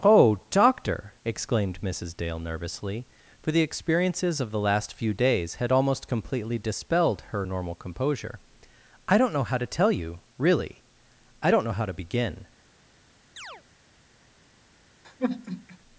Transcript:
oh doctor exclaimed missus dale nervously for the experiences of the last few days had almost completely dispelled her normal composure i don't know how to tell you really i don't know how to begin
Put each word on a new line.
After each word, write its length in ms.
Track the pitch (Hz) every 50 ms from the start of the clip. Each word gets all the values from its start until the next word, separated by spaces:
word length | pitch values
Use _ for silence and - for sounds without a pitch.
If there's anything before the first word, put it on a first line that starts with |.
| -
oh 360 | 196 220 196 139 110 107 90 - _
doctor 640 | - 190 214 254 254 - - 104 87 - - 101 - _ _
exclaimed 540 | 117 110 - - - 127 110 101 95 90 - -
missus 320 | 95 85 - 87 85 82
dale 240 | - 85 82 82 82
nervously 640 | 82 82 82 80 85 82 - - - 98 101 117 127 _ _ _ - - - _
for 120 | - 160
the 100 | 151 165
experiences 800 | 160 151 - - - - 160 170 180 185 170 - - 180 165 139
of 80 | 127 107
the 140 | 107 107 104
last 320 | 101 101 104 - - -
few 180 | - 113 110 104
days 480 | - 123 131 123 95 85 85 - -
had 100 | 123 120
almost 360 | 131 131 135 139 135 - -
completely 520 | - 127 113 - - 139 123 104 113 120
dispelled 600 | 113 - 110 101 - - _ 165 175 170 139 104 - - -
her 140 | - 104 95
normal 320 | 95 95 92 90 87 85
composure 640 | _ - 90 85 - 127 147 147 117 - - - - _ _ _ _ - - _ _ _ _ _ _ _ -
i 80 | 185
don't 160 | 220 254 220 160
know 120 | 143 120
how 120 | - 127
to 80 | 120 123
tell 260 | - - - 180 226
you 280 | 208 101 82 82 85 87 _ _ _
really 460 | - 135 170 180 127 95 - - - _ _ _ _ _ _ _ _ _ _ _ _
i 100 | - 160
don't 140 | 220 202 110
know 80 | 117
how 140 | 113 104 113
to 80 | 95 87
begin 520 | 90 87 82 - 117 120 98 73 - - - _ _ _ _ _ _ _ _ _ _ _ _ _ _ _ _ _ 784 - 784 539 381 _ _ _ _ _ _ _ _ _ _ _ _ _ _ _ _ _ _ _ _ _ _ _ _ _ _ _ _ _ - - _ 262 220 - - - - 180 - - - - - _ _ -